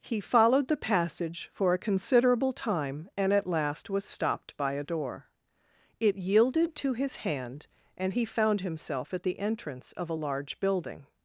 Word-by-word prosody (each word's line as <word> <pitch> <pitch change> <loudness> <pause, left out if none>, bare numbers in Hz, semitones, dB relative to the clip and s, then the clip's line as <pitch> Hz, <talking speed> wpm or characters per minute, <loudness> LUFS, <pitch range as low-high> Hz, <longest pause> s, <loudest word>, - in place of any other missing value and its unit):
He 230 -4 -3
followed 240 +6 +5
the 310 - +1
passage 170 -4 -1
for 185 -3 +2
a - - +3
considerable 240 +6 +3
time, 160 - -3
and 195 0 +2
at 200 -1 +3
last 155 -1 -2
was 195 0 -1
stopped - - -3
by 140 -1 -1
a 140 +1 -3
door. 145 -3 -5 0.7
It 210 -3 +3
yielded 240 - +3
to 275 -2 0
his 265 +2 -2
hand, 140 - -5 0.3
and 185 +1 -2
he 240 0 +2
found 215 -2 +1
himself 160 -6 -5
at 180 -1 -4
the 185 0 -2
entrance 180 - -4
of 175 -2 -6
a 165 - -2
large 140 -3 -4
building. 185 -7 -2
190 Hz, 170 wpm, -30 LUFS, 155-225 Hz, 0.7 s, followed